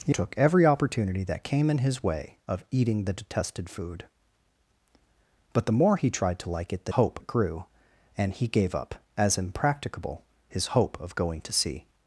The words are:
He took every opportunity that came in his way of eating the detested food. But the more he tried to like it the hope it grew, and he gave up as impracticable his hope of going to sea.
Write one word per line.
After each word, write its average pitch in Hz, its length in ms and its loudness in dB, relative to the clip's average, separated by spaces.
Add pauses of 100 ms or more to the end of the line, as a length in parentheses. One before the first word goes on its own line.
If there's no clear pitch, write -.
He 147 100 2
took - 280 0
every 165 280 6
opportunity 113 600 2
that 92 180 -4
came 147 280 2
in 143 80 0
his 127 240 0
way 78 440 -2
of - 240 -4
eating 113 340 0
the 98 80 -2
detested - 560 -6
food. 85 360 -10 (1500)
But 117 140 2
the 113 60 2
more 175 240 4
he 131 140 0
tried 90 300 -2
to 90 100 -8
like 85 220 -4
it - 120 -8
the - 80 -6
hope - 320 2
it - 100 -14
grew, 85 380 -2 (520)
and 98 160 0
he 120 140 -4
gave 98 280 2
up 65 200 -6 (220)
as 104 200 2
impracticable 98 880 -4 (240)
his - 200 -6
hope - 340 2
of 90 140 -12
going 85 260 -2
to - 120 -8
sea. - 340 -4 (200)